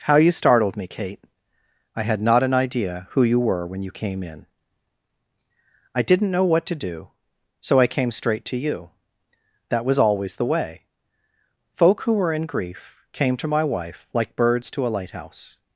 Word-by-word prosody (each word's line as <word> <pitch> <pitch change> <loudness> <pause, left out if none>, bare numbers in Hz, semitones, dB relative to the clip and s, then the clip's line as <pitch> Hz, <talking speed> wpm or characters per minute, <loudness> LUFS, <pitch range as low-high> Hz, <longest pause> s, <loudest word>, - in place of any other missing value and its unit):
How 145 - +5
you 160 +3 +7
startled 115 - +4
me, 100 -4 -7
Kate! 95 +1 -9 0.7
I 115 - -3
had 110 -1 -1
not 115 +2 +5
an 130 0 +2
idea 115 -9 -1
who 135 - +3
you 120 0 +4
were 95 -8 -1
when 95 +2 -7
you 95 - -8
came 95 -2 -6
in." 80 -3 -13 1.5
"I - - +2
didn't 190 +2 +3
know 180 +1 +2
what 165 -2 +2
to 175 - -2
do, 90 - -8 0.5
so 135 - +3
I 125 - +7
came 125 -1 -1
straight 115 -1 -2
to 125 - -2
you." 125 - -4 0.8
That 120 0 -1
was 135 +1 +3
always 100 -3 +2
the - - -1
way. - - -3 0.8
Folk 185 +4 +4
who 230 - +1
were 185 -6 +1
in 160 +1 -3
grief 90 - -8
came 130 -2 0
to 155 - -4
my 150 +1 +1
wife 90 - -5
like 115 -2 -2
birds 120 0 +1
to 135 -3 -2
a - - -1
lighthouse. 100 -5 -7
120 Hz, 185 wpm, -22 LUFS, 100-145 Hz, 1.5 s, you